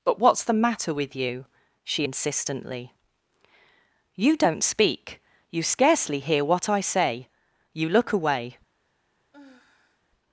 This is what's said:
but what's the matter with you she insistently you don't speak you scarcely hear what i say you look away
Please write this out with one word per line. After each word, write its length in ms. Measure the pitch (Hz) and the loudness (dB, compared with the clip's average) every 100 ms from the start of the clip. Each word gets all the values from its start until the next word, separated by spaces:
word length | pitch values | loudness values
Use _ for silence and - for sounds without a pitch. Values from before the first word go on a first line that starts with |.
but 120 | - - | 0 4
what's 260 | 240 - | 4 4
the 100 | - | 0
matter 420 | 220 233 220 - | 2 0 0 -4
with 200 | 143 139 | -2 -4
you 300 | 131 127 127 131 _ _ _ | -4 -4 -4 -12 _ _ _
she 240 | - - | -8 -4
insistently 920 | 139 135 147 - - 135 - 127 123 _ _ _ _ _ _ _ _ _ _ _ _ - | -2 -2 -4 -4 -4 -6 -6 -10 -12 _ _ _ _ _ _ _ _ _ _ _ _ 0
you 220 | 233 311 | 2 4
don't 260 | 190 156 | 2 2
speak 560 | - - 202 113 - - _ _ _ | -4 2 2 0 -12 -20 _ _ _
you 120 | 165 | -6
scarcely 580 | 156 - 277 330 - 143 | -4 4 4 4 0 -4
hear 260 | 135 147 147 | 0 0 2
what 240 | 175 - | 0 2
i 100 | 202 | -2
say 480 | - 190 156 120 127 _ _ _ _ | 0 0 0 -2 -12 _ _ _ _
you 160 | 160 160 | -6 2
look 240 | 202 233 | 2 2
away 420 | 208 156 135 120 - _ _ _ _ _ _ _ 294 277 247 _ _ _ _ _ _ _ | -2 0 -2 -6 -14 _ _ _ _ _ _ _ -20 -20 -20 _ _ _ _ _ _ _